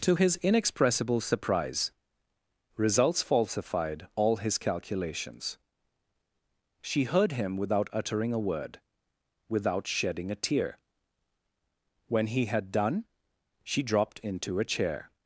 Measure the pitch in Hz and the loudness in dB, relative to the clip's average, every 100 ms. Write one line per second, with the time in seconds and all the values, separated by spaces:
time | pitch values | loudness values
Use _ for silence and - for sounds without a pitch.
0 | - 175 185 - 185 226 - - 131 - | 4 4 4 4 2 2 2 4 4 4
1 | 113 120 - 113 - 90 69 - - _ | 0 0 0 -2 2 0 0 -4 -6 _
2 | _ _ _ _ _ _ _ - 110 104 | _ _ _ _ _ _ _ 0 2 4
3 | 135 175 - 131 110 - - 90 80 78 | 4 2 2 2 2 -4 -4 -4 -2 -6
4 | 92 - 107 110 107 - 120 87 - 98 | -8 0 2 2 -2 -2 -2 -4 -4 -4
5 | 85 - - 58 - - _ _ _ _ | -4 -6 -10 -10 -12 -12 _ _ _ _
6 | _ _ _ _ _ _ _ _ - 147 | _ _ _ _ _ _ _ _ -4 -2
7 | 123 175 208 123 95 95 98 104 104 107 | 2 2 2 0 -2 -2 0 0 0 -4
8 | - 107 117 117 101 78 65 - _ _ | -2 -2 -2 -2 -2 -4 -6 -14 _ _
9 | _ _ _ _ _ 110 101 92 - - | _ _ _ _ _ 0 0 -2 -2 -2
10 | 95 85 92 104 - 143 85 - _ _ | -2 -2 -6 -6 -2 0 -2 -6 _ _
11 | _ _ _ _ _ _ _ _ _ _ | _ _ _ _ _ _ _ _ _ _
12 | _ 113 110 127 113 113 95 104 104 185 | _ 0 2 0 0 -2 0 0 0 0
13 | - _ _ _ _ _ - - 127 107 | -6 _ _ _ _ _ -4 -4 2 2
14 | 107 - 107 92 - 92 113 - 92 71 | 2 -4 -6 -6 -2 -2 -2 0 -2 -2
15 | - _ | -10 _